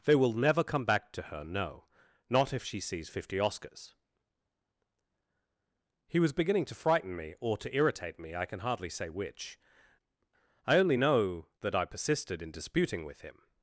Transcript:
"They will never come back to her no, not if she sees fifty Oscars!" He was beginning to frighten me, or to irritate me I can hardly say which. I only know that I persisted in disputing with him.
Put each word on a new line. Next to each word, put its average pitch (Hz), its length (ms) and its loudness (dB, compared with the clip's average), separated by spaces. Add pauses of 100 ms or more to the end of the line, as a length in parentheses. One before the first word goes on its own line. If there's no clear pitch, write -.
"They 151 100 6
will 127 180 4
never 147 300 2
come 139 220 -2
back 107 280 0
to 90 100 -8
her 76 200 -10
no, 82 420 -4 (440)
not 131 240 4
if 131 100 -6
she - 160 -8
sees 85 300 -8
fifty - 280 -6
Oscars!" - 560 -4 (2250)
He 170 120 2
was 160 140 4
beginning 175 320 2
to 117 100 -12
frighten 160 400 2
me, 80 240 -8
or 113 180 0
to - 180 -8
irritate 131 440 0
me 82 160 -10
I 90 100 -2
can 95 140 -8
hardly 110 300 -4
say 85 200 -6
which. 85 480 -8 (1080)
I 143 120 4
only 180 200 4
know 113 520 2 (140)
that 101 140 -2
I 90 100 2
persisted 113 560 -4
in 80 100 -10
disputing 82 540 -2
with 71 160 -14
him. 69 200 -16 (220)